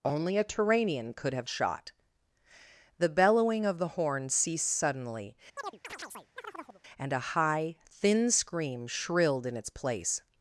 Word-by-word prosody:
Only 160 Hz, +7 st, -1 dB
a 210 Hz, -, +4 dB
Turanian 210 Hz, -, 0 dB
could 135 Hz, -2 st, -4 dB
have 125 Hz, -2 st, -6 dB
shot. -, -, -3 dB, 1.1 s
The 175 Hz, 0 st, +2 dB
bellowing 215 Hz, +4 st, +4 dB
of 190 Hz, -4 st, -1 dB
the 180 Hz, -1 st, -2 dB
horn 140 Hz, -7 st, -3 dB
ceased 165 Hz, +3 st, +2 dB
suddenly, 120 Hz, -8 st, -3 dB, 1.6 s
and 135 Hz, +1 st, -8 dB
a 130 Hz, +4 st, -3 dB
high, 160 Hz, 0 st, +1 dB
thin 220 Hz, +4 st, +2 dB
scream 150 Hz, -, 0 dB
shrilled 150 Hz, -2 st, 0 dB
in 125 Hz, -1 st, -5 dB
its 110 Hz, -, -8 dB
place. -, -, -3 dB
160 Hz, 125 wpm, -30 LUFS, 130-195 Hz, 1.6 s, a